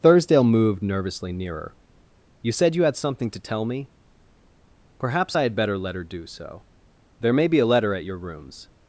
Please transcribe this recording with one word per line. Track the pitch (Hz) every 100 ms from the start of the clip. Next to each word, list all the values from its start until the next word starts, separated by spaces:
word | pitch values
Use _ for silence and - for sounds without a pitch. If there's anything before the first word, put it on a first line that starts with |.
Thursdale | 165 175 156 151
moved | 120 113 110 95
nervously | 98 98 95 - 92
nearer. | 90 92 78 - _ _ _ _ _ _ _
"You | 117
said | - 170
you | 165
had | 160 135
something | 147 127 117
to | 98
tell | - 110
me?" | 110 131 135 _ _ _ _ _ _ _ _ _ _ _
"Perhaps | 127 156 185 170
I |
had | 127
better | 104 107 98
let | 92
her | 92
do | 85 87 82
so. | - 76 76 _ _ _ _ _ _
There | 117
may | 131 165
be | 160
a | 117
letter | 120 107
at | 95 90
your | 92
rooms." | 90 78 69 - - _